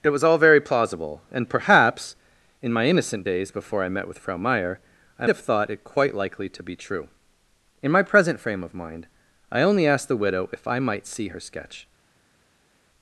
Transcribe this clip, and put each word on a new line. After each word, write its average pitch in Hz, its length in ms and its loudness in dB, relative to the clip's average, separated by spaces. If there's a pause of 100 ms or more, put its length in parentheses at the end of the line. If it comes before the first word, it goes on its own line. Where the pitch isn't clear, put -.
It 151 60 4
was 143 140 0
all 165 160 4
very 156 200 8
plausible; 92 600 -2 (100)
and 123 160 -4
perhaps 131 680 4 (440)
(in 120 140 -4
my 113 140 0
innocent 139 360 0
days 92 300 -4
before 101 320 -6
I 92 60 -2
met 95 180 -6
with 92 100 -14
Frau 92 200 -8
Meyer) 95 420 -2 (400)
I 127 80 -2
have 151 120 0
thought 104 300 -2
it 107 140 -10
quite - 320 -2
likely 98 340 -6
to - 140 -16
be 87 120 -12
true. 82 340 -10 (720)
In 143 80 -2
my 185 100 4
present 180 380 2
frame 101 240 -6
of 82 100 -12
mind, 82 340 -12 (440)
I 120 100 0
only 185 240 4
asked 143 240 0
the 131 80 0
widow 92 340 -2
if - 160 -10
I 120 120 -2
might 117 260 -4
see - 220 -10
her 92 140 -12
sketch. - 460 -16 (1160)